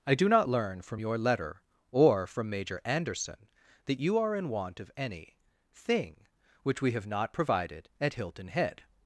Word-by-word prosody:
I 135 -1 +6
do 185 - +5
not 225 - +7
learn 105 -7 -1
from 110 +4 -9
your 110 +1 -2
letter, 115 -10 0 0.3
or 125 -9 +7
from 115 -3 -5
Major 100 -3 -5
Anderson, - - -2 0.4
that 135 -2 0
you 180 +10 +2
are 215 -1 +1
in 190 -5 -3
want 95 -6 -5
of - - -13
any 115 -13 -7 0.4
thing - - -2 0.4
which 135 -2 -1
we 130 -2 +3
have 115 -4 -4
not 105 -1 -2
provided - - -1
at 145 -1 +1
Hilton 90 +2 -9
Head. - - -1
120 Hz, 180 wpm, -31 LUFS, 100-140 Hz, 0.4 s, not